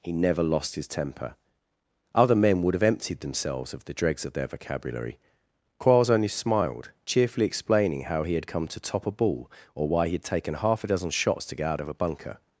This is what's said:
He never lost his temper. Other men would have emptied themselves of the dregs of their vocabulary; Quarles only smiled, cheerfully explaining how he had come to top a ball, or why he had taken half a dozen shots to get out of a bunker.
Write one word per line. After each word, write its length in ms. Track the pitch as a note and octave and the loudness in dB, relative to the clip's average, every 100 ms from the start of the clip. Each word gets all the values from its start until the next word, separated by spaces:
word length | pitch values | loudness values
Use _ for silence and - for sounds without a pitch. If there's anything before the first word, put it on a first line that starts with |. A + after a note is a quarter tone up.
He 80 | - | -4
never 300 | E2+ F2+ E2 | 0 2 2
lost 340 | E2 D#2 - | 2 0 -2
his 120 | D#2+ D2 | -8 -8
temper. 480 | - C#2+ C2 B1 - _ _ _ _ _ _ _ | -6 -6 -8 -12 -12 _ _ _ _ _ _ _
Other 200 | A#2 B2 | 2 4
men 280 | A2 G#2+ F#2 | 6 6 4
would 100 | F2 | 2
have 100 | F2+ | 4
emptied 360 | G#2+ - - - | 2 2 -4 -6
themselves 540 | C#2+ C2+ - C2 C2 | -6 -6 -6 -6 -8
of 120 | C#2+ | -12
the 80 | - | -12
dregs 320 | D2 E2 D2+ | 0 0 0
of 80 | C#2 | -6
their 140 | C#2+ C2+ | -6 -6
vocabulary; 720 | - - C2+ C2 A#1+ A#1 - _ _ _ _ _ _ | -8 -8 -6 -6 -6 -8 -10 _ _ _ _ _ _
Quarles 300 | B2+ B2 A#2+ | 6 6 6
only 180 | A2 G#2+ | 4 2
smiled, 640 | - A#2 A2 E2 A#1 - _ | -2 0 0 0 -4 -14 _
cheerfully 400 | - B2+ B2 - | 0 2 2 2
explaining 560 | G#2+ - - G#2+ G2+ C#2+ | -2 -2 2 2 2 -2
how 220 | C2+ D#2+ | -4 -2
he 100 | D#2+ | 0
had 140 | E2 - | -2 -2
come 200 | F2+ D#2+ | -4 -4
to 120 | - | -8
top 260 | - G2+ | -6 -4
a 60 | G#2+ | -4
ball, 380 | G2+ A2 B1+ B1 - - | 0 0 0 -8 -20 -18
or 120 | - D2+ | -4 0
why 200 | E2+ E2+ | 2 2
he 60 | |
had 100 | E2+ | -2
taken 320 | - F2 E2 | -2 -4 -4
half 280 | D2+ G#2+ A2+ | -2 0 0
a 40 | G2+ | 0
dozen 240 | F#2+ F2 | -2 0
shots 340 | - - - | 0 0 0
to 100 | - | -6
get 120 | - D#2 | -4 -4
out 140 | D2+ | -4
of 80 | D2+ | -6
a 40 | |
bunker. 460 | - F2 D2+ - - _ _ | -4 -4 -4 -10 -14 _ _